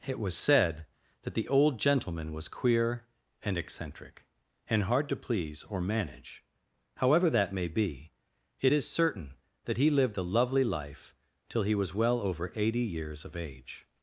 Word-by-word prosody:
It 130 -1 -3
was 95 -6 -1
said 85 - +4 0.3
that - - -8
the 110 - -1
old 140 -2 +4
gentleman 90 - 0
was 80 +1 -5
queer 120 -1 0 0.4
and 100 -4 -1
eccentric, 85 - -9 0.4
and 110 -2 +2
hard 125 +9 +1
to - - 0
please 80 - -4
or 100 -3 -5
manage; 100 +3 -4 0.5
however 155 +7 +4
that 100 -9 +1
may 90 -2 -2
be, 80 -5 -3 0.5
it 130 +1 +4
is 145 -1 +4
certain 100 - +1 0.3
that - - -2
he 145 +5 +4
lived 130 -7 +2
a 95 - -1
lovely 125 +8 +2
life 75 - -5 0.3
till 115 - -1
he 105 +2 +1
was 100 -3 -2
well 120 +2 +2
over 90 -2 -3
eighty 110 +3 0
years 80 -8 -5
of - - -13
age. 70 -7 -10
105 Hz, 165 wpm, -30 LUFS, 85-125 Hz, 0.5 s, said